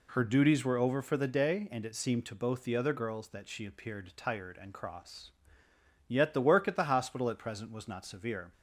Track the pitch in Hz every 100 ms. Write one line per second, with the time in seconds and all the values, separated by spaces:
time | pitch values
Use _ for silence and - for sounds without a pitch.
0 | - 127 113 131 143 147 127 123 127 135
1 | - 143 135 139 143 190 208 117 110 110
2 | 131 120 - 98 120 127 - 117 135 135
3 | 113 110 107 101 98 - 104 - 117 104
4 | 90 - - 110 92 87 98 - 92 87
5 | - - - _ _ - _ _ _ _
6 | _ 123 156 147 127 190 190 185 151 131
7 | - 127 123 107 117 104 113 110 104 95
8 | - 98 113 101 87 _